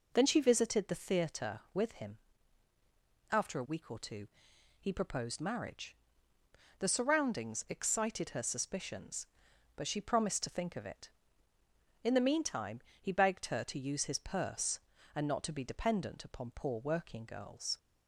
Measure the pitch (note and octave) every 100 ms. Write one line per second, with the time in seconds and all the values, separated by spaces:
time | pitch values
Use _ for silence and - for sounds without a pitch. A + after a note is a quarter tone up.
0 | _ - C#4 D#4+ B3+ A#3 A3+ A3+ F#3 F3
1 | - F#3 E3 - A2 G#2+ - F#3 A3+ -
2 | G2+ G#2+ _ _ _ _ _ _ _ _
3 | _ _ _ A3 - D3 B2+ D#3+ - A2+
4 | - G#2+ G2+ _ - - _ _ G3 F#3
5 | F#3 C#3 A#2 - D#3+ A#3 B2+ - - -
6 | _ _ _ _ _ - - _ F#3+ -
7 | B3 D#4 C4+ G3 - A2 - E3+ - -
8 | A3 - E3 C3 - - - F#3+ - F#2+
9 | - - - _ - _ _ - D3 G#3+
10 | - A#3 G#3 - - - F3 - G#2 -
11 | - _ _ _ _ _ _ _ _ _
12 | A#3 B3+ B3+ D#4+ D4+ B2 G2+ A2 - -
13 | - F#3 G3 F#3 - A#2+ A2+ C#3+ C3 C#3+
14 | - C3+ - F#3+ A2+ A2+ - - _ _
15 | - D#3 D3 C#3 - D3 B2 - A3+ G#3+
16 | A#2 - - - A#2+ - D3 A2+ C#3 E3
17 | - A2+ A2+ G2+ G#2 - - - _ _